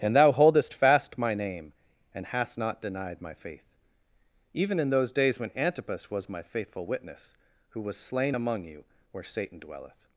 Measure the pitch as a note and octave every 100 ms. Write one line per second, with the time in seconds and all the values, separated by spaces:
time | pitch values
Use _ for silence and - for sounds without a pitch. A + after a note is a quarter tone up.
0 | G#2+ A#2+ D3+ C3+ D#3 D#3 - - C3+ C#3+
1 | - - A#2 G#2 G2+ F2+ D#2 _ _ _
2 | _ G2 F2+ B2 A#2+ - A2+ - G#2+ F#2+
3 | F#2+ E2 E2 D2+ E2+ D2 _ _ _ _
4 | _ _ _ _ _ - G3 F#3 C#3+ C3+
5 | B2+ C#3 C3+ B2 A2+ - D#3 - - F#2
6 | - G2+ F#2 F2+ E2+ A#2 G#2 F#2+ F2+ B2+
7 | - - - _ _ _ _ A#2 G#2 G2
8 | - B2+ C#3 B2 A#2+ A2 E2 D2+ - _
9 | _ G2 - A2+ G2 E2+ D2+ C#2+ C2+ _
10 | _